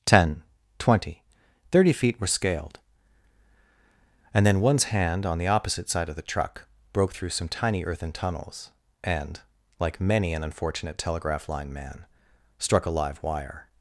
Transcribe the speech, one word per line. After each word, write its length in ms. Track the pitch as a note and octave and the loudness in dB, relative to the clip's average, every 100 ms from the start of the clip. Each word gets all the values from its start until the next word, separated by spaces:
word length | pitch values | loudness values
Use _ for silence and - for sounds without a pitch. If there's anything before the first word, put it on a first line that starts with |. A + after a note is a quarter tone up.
Ten, 380 | - G#2 E2 D2+ _ _ _ _ | 8 6 6 -2 _ _ _ _
twenty, 460 | - A2 - E2 _ _ _ _ _ | 2 2 0 -16 _ _ _ _ _
thirty 220 | F#3 F#3 | 6 6
feet 260 | - A#2+ - | 4 0 0
were 80 | F#2 | -4
scaled, 520 | - G2 E2+ - - _ _ _ _ _ _ _ _ _ _ _ _ _ _ _ | 0 0 -2 -6 -18 _ _ _ _ _ _ _ _ _ _ _ _ _ _ _
and 120 | G#2+ | 4
then 160 | G#2 G2 | 6 6
one's 240 | A#2 C#3+ | 4 4
hand 400 | - G#2 F2 F2 | 2 0 0 0
on 120 | G2 E2 | -2 -2
the 100 | F2 | 2
opposite 420 | G#2+ - - - | 0 0 -6 -4
side 200 | F2 E2 | -4 -4
of 60 | |
the 60 | D#2 | -6
truck 440 | - - - - - _ _ | -6 -4 -4 -8 -20 _ _
broke 200 | G2+ G2 | 0 0
through 180 | - F2+ | 0 -6
some 200 | - E2+ | -6 -6
tiny 360 | - A#2 G2 | -2 0 0
earthen 280 | E2 E2 D#2+ | -2 -4 -6
tunnels, 580 | - F#2 D#2+ - - - _ _ _ | -4 -4 -4 -10 -16 -18 _ _ _
and, 380 | - D#2+ D2+ D#2+ _ _ _ _ | -4 -2 -4 -12 _ _ _ _
like 200 | E2 - | -4 0
many 320 | F#2 A2 F2+ | 2 2 2
an 100 | D#2+ | -2
unfortunate 540 | D#2 - E2 - E2 D2+ | -6 -6 -6 -6 -8 -6
telegraph 520 | - E2 D2+ D2+ - | -4 -4 -4 -4 -6
line 240 | D2 C#2+ | -8 -8
man, 320 | C#2 C2+ C#2 - _ _ _ _ _ | -10 -12 -16 -20 _ _ _ _ _
struck 260 | - G2+ | 2 2
a 60 | F2+ | 2
live 300 | D#2+ C#2+ D2 | -2 -4 -4
wire. 440 | D#2 D#2 C#2 - - _ | -6 -6 -8 -16 -20 _